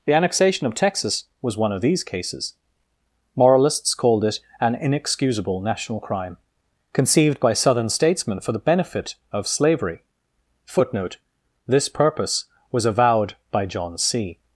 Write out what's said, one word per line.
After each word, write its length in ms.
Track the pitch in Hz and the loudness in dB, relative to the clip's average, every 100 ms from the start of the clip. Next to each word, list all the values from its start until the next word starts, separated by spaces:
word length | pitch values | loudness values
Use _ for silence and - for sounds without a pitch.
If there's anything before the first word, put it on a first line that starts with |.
The 80 | - | 2
annexation 520 | 151 175 - 190 185 | 2 2 4 2 2
of 80 | 135 | -4
Texas 520 | - 196 - 107 - - _ | 0 -2 0 -4 -6 -8 _
was 160 | 123 107 | -6 0
one 140 | 107 | -2
of 100 | 95 | 2
these 220 | 120 180 | 0 0
cases. 500 | - 92 - 65 - _ _ _ _ _ _ _ _ | -2 -8 -8 -10 -10 _ _ _ _ _ _ _ _
Moralists 580 | - 127 131 143 - - | 4 6 6 4 0 -4
called 300 | - 123 110 | 0 2 2
it 160 | 107 - _ _ | 0 -4 _ _
an 160 | 117 | -4
inexcusable 880 | 120 143 143 - - 135 110 95 92 | -2 -2 -2 -4 -2 -2 -2 -4 -4
national 380 | 101 107 - 107 | -4 -6 -6 -8
crime, 380 | - 101 92 90 _ _ _ _ _ | -6 -6 -6 -12 _ _ _ _ _
conceived 460 | - 131 160 151 135 | -2 2 4 4 2
by 140 | 120 | 2
Southern 360 | 104 - 120 113 | 2 2 2 0
statesmen 500 | - 160 185 - 92 | 0 0 0 -4 -6
for 120 | - | -4
the 80 | 110 | -2
benefit 560 | - 180 170 104 - - _ | 0 0 0 -6 -8 -16 _
of 160 | 104 98 | -6 -4
slavery, 560 | - 147 165 92 82 _ _ _ _ _ _ | 0 0 0 -4 -8 _ _ _ _ _ _
Footnote: 520 | - - - 101 90 - _ _ _ _ - | -4 0 0 -2 -6 -10 _ _ _ _ 0
This 200 | 135 139 | 0 0
purpose 580 | - 151 - 95 - - _ _ | 2 2 2 -4 -6 -8 _ _
was 140 | 127 | -2
avowed 500 | 113 104 120 113 104 - _ | 0 4 4 4 0 -8 _
by 140 | 107 98 | -4 -4
John 320 | 95 87 82 | -6 -8 -4
C. 400 | - 123 95 - _ | -4 -2 -6 -10 _